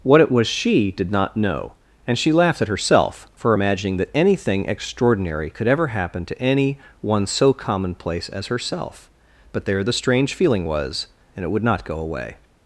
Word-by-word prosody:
What 145 +4 +8
it 145 - +5
was 120 -3 +4
she 120 - +2
did 95 0 -5
not 95 +1 0
know, 100 -10 -2 0.3
and 120 -1 0
she 155 +6 +3
laughed 170 -4 +4
at 110 - 0
herself 100 -4 +2
for 115 - +2
imagining 100 -2 +1
that - - -2
anything 150 - +2
extraordinary 95 - -1
could 115 +6 -4
ever 155 +5 +3
happen 90 -6 -5
to - - -10
any 135 +2 +2 0.2
one 105 -1 0
so 135 +7 +4
commonplace 90 -6 -5
as 95 0 -8
herself, 120 0 -6 0.4
but - - -6
there 100 -1 0
the 120 - 0
strange 125 +2 +2
feeling 100 - +1
was 75 -2 -3 0.3
and - - -8
it - - -3
would - - -1
not - - +1
go 75 - -7
away. 80 +1 -7
105 Hz, 185 wpm, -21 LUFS, 95-130 Hz, 0.4 s, What